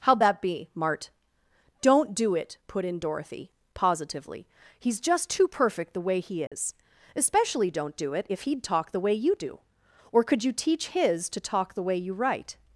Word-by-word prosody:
How'd 260 -3 +6
that 200 -2 +5
be, 170 -3 -4
Mart?" 160 -2 -2 0.7
"Don't 270 -5 +6
do 220 -2 +2
it," 165 - -3
put 195 -2 -3
in 175 -1 -4
Dorothy, 155 +2 -7 0.2
positively. 155 -6 -2 0.3
"He's 240 -4 -1
just 350 +1 +2
too 380 -2 +4
perfect 185 - 0
the 185 -1 -5
way 185 -1 +2
he 175 -2 -7
is. - - -3 0.4
Especially 355 - +4
don't 150 -3 -5
do 145 -3 -4
it 195 - -2
if 195 -1 -5
he'd 280 -3 -2
talk 165 -3 0
the 190 - -2
way 205 +2 +3
you 310 - +2
do - - -9 0.5
or 235 0 +7
could 260 -1 +1
you 260 - +2
teach 320 +6 0
his 170 - +1
to 210 - -5
talk 190 -1 -1
the 195 - -5
way 185 0 0
you 180 +2 -4
write?" 250 +7 -2
195 Hz, 195 wpm, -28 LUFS, 170-255 Hz, 0.7 s, or